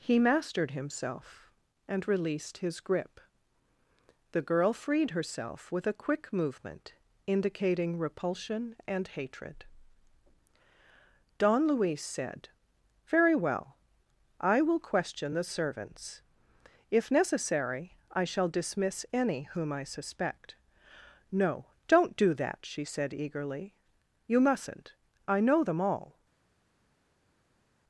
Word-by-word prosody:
He 240 -1 +5
mastered 240 - +3
himself 140 0 -8 0.4
and 195 0 -3
released 160 -6 -1
his 175 -3 -4
grip. 185 -4 -2 1.1
The 170 - +1
girl 170 +7 +3
freed 295 +3 +1
herself 155 -8 -6
with 180 +1 -3
a 210 -1 -2
quick 295 -4 -2
movement, 160 -8 -4 0.3
indicating 190 -3 +1
repulsion 190 +8 -4
and 190 -1 -2
hatred. 135 -5 -10 1.7
Don 225 +9 +5
Luis 195 - +2
said: - - -7 0.6
"Very 335 0 +6
well. - - -1 0.6
I - - +5
will 335 +1 +3
question 170 - -2
the 170 +2 0
servants. 175 - -6 0.7
If 225 +3 +2
necessary 180 - +1 0.2
I 185 - +2
shall 180 +1 +1
dismiss 185 +3 -2
any 215 - 0
whom 160 -4 -3
I 140 -1 -5
suspect." 135 - -7 0.7
"No, 195 0 +1 0.2
don't 340 +1 +7
do 195 -5 +5
that," 140 +1 -4
she 150 - -6
said 145 0 -4
eagerly. 145 +4 -6 0.5
"You 240 +1 +5
mustn't. 275 +10 +2 0.3
I 195 0 +3
know 295 +7 +6
them 175 - -1
all." 200 - -2
185 Hz, 110 wpm, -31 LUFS, 160-235 Hz, 1.7 s, don't